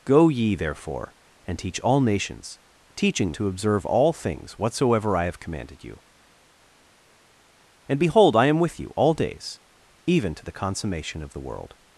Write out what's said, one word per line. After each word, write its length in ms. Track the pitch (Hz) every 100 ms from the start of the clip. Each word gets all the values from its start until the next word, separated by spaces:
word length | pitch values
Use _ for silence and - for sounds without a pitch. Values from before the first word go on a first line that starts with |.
Go 240 | - 143 165
ye, 260 | 127 110
therefore, 600 | 87 80 71 - 65 - _ _ _
and 140 | - 85
teach 200 | 95 -
all 200 | 117 139
nations,... 580 | 120 101 - 55 - - _ _ _
teaching 360 | - 202 - 92
to 160 | 73 101
observe 380 | 92 104 104
all 280 | - 110 156
things 460 | 160 - - - -
whatsoever 560 | 107 - 127 113 107
I 100 | 90
have 140 | 87 -
commanded 440 | - 78 58 65
you. 180 | 58 50 _ _ _ _ _ _ _ _ _ _ _ _ _ _ _ _ _ _ -
And 100 | 139
behold 380 | 175 220 190 113
I 100 | 135
am 140 | 156
with 200 | 170 -
you 120 | 65 -
all 180 | 139
days, 460 | 156 87 - - - _ _ _ _ -
even 280 | 175 98 76
to 80 |
the 80 | -
consummation 680 | - 95 98 107 82 - 80
of 120 | 73
the 80 | 73
world." 340 | 65 50 50 - _